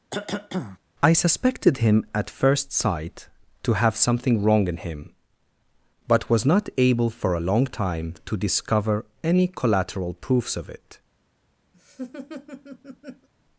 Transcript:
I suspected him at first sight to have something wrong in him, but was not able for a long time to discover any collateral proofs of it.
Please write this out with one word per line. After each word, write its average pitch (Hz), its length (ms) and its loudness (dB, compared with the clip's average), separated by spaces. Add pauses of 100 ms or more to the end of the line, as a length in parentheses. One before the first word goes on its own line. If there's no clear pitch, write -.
(1000)
I 160 120 6
suspected 175 640 2
him 110 340 4
at 104 160 -2
first - 460 0
sight 85 560 -4 (360)
to 113 100 2
have 110 240 0
something 117 440 2
wrong 107 240 4
in 85 120 -2
him, 76 340 -10 (960)
but 113 220 2
was 117 160 2
not 185 320 2
able 120 320 4
for 95 240 -2
a 85 60 0
long 101 260 2
time 85 480 -4 (100)
to 104 140 -6
discover 107 680 -2 (180)
any 180 240 2
collateral 95 680 -2
proofs - 420 -2
of 82 140 -8
it. - 300 -20 (2500)